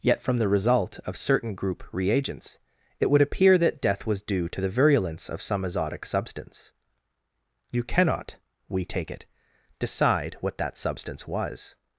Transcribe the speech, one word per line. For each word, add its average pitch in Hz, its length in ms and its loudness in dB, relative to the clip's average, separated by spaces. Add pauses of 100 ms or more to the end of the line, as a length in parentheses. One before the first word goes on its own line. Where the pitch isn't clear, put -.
"Yet 120 160 4
from 123 180 0
the 113 100 2
result 101 580 2
of 92 100 -6
certain 117 380 0
group 92 380 -4
reagents 95 640 -2 (420)
it - 120 2
would 143 100 6
appear 185 380 6
that 165 220 0
death 101 260 0
was 104 160 0
due 90 260 0
to - 100 -6
the 95 100 0
virulence 104 600 2
of - 120 -6
some 98 220 -2
azotic 90 440 -4
substance." - 640 -6 (1000)
"You 120 120 -2
cannot, - 540 0 (300)
we 95 160 -2
take 87 280 -6
it, - 160 -12 (520)
decide 101 640 0
what 92 180 -4
that 78 200 -4
substance - 500 -6
was?" 90 480 -6 (240)